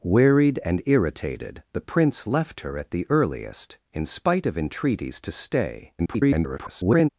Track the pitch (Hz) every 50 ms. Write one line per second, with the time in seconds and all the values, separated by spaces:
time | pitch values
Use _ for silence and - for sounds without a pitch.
0 | - 87 92 117 131 139 139 143 147 143 131 - - 85 85 - - 135 139 127
1 | 87 76 - - - 73 65 57 58 50 - - _ _ - - - - - 170
2 | 160 147 - - - 107 123 156 160 - - - - 69 69 73 73 _ - 87
3 | 87 - 139 156 135 82 67 60 55 53 53 - - _ - _ _ _ _ 78
4 | 78 - - - _ 175 175 185 - 117 80 85 78 71 - - - 143 113 76
5 | 71 65 65 - - - - - - - - 135 101 67 58 53 - - _ -
6 | 85 - - 113 139 139 - 82 82 67 65 - - - - - 90 90 123 165
7 | 165 147 _